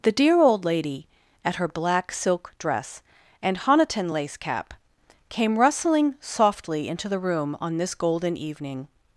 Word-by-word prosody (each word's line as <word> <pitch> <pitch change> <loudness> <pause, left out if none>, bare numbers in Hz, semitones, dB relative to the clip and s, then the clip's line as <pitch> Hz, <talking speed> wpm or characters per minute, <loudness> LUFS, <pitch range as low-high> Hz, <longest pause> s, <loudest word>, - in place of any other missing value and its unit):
The 220 - +5
dear 315 +7 +5
old 220 - +6
lady, 155 -4 -2 0.4
at 175 +1 -1
her 175 -1 -1
black 175 +3 -1
silk 180 -2 -2
dress - - -4 0.4
and 190 0 0
Honiton 265 - +3
lace 150 -3 -4
cap, - - -5 0.6
came 220 -1 0
rustling 295 +2 +4
softly 190 -9 0
into 175 +6 -6
the 195 -1 -2
room 155 -5 -2
on 165 0 -4
this 180 +2 -3
golden 170 +1 -1
evening. 145 -3 -9
180 Hz, 150 wpm, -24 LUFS, 160-220 Hz, 0.6 s, old